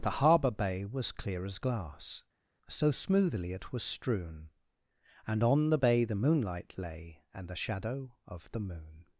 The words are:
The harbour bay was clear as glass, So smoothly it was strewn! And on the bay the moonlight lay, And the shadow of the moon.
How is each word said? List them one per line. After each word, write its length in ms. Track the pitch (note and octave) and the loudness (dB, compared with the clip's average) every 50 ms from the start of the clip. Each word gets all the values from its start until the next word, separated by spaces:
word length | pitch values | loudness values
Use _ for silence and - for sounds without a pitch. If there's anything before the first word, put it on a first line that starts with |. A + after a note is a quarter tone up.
The 200 | - G#2 - - | 0 -2 0 4
harbour 280 | C3+ D3+ E3 E3 C#3+ B2+ | 6 6 6 6 4 0
bay 340 | G#2 - G#2 F#2+ F#2 F#2 G2 | 0 0 -2 -2 -2 -2 -6
was 280 | G2+ A#2+ C3+ B2 - | -4 -4 0 0 0
clear 340 | - - - G#2 F#2+ F2+ F#2 | -2 -2 -4 -4 -4 -2 -4
as 140 | G2 G2 | -4 -6
glass, 680 | - - C3 B2 A2 F2 D2+ - - - - - - _ _ _ _ _ _ _ _ _ | -2 -2 -2 -2 -2 -4 -8 -10 -10 -8 -8 -8 -8 _ _ _ _ _ _ _ _ _
So 240 | - - - D#3 D3+ | 0 0 4 4 4
smoothly 640 | C#3+ - - - F#3+ G3 G3 F3 A#2+ G2 F2 F2+ F2+ | 4 4 2 4 4 4 4 2 0 -2 -4 -4 -6
it 180 | F2+ - - | -8 -8 -6
was 100 | - A#2+ | -2 0
strewn! 680 | - - - - - C3 A2+ F#2+ F2 E2 D#2+ D#2 D#2 D#2+ _ _ _ _ _ _ _ _ _ _ _ _ _ - - | 2 2 0 0 0 0 0 0 -2 -6 -10 -12 -14 -16 _ _ _ _ _ _ _ _ _ _ _ _ _ -12 -6
And 160 | - A2 G#2+ | -2 0 2
on 280 | A#2 A#2+ C3+ D3+ D3+ D#3 | 4 4 4 4 4 2
the 80 | D#3 | 2
bay 280 | C#3 B2+ A#2+ A#2+ A#2+ A#2+ | 4 4 4 4 4 2
the 120 | G#2 G#2+ | 2 0
moonlight 600 | G2 A2 D3 E3 D3+ A2 F#2 F2 F2 - _ - | 0 2 2 2 2 0 -2 -4 -6 -10 _ -8
lay, 460 | - F2+ E2+ D#2+ D#2+ E2 E2 D#2+ _ _ _ | -8 -8 -6 -8 -10 -12 -14 -16 _ _ _
And 160 | - G2 F#2 E2+ | -12 -12 -10 -8
the 60 | F2+ | -6
shadow 640 | - - - G#2 F#2+ F#2 A2+ C3 C#3 C3+ B2 - _ _ | -6 -4 -4 -4 -4 -4 -4 -4 -6 -8 -12 -16 _ _
of 240 | - F#2 F2 - - | -12 -12 -12 -12 -8
the 100 | - A#2 | -6 -6
moon. 460 | G#2 F#2+ F2 D#2+ D2+ D#2 D#2 D#2 E2 _ _ | -4 -4 -6 -8 -12 -14 -18 -20 -20 _ _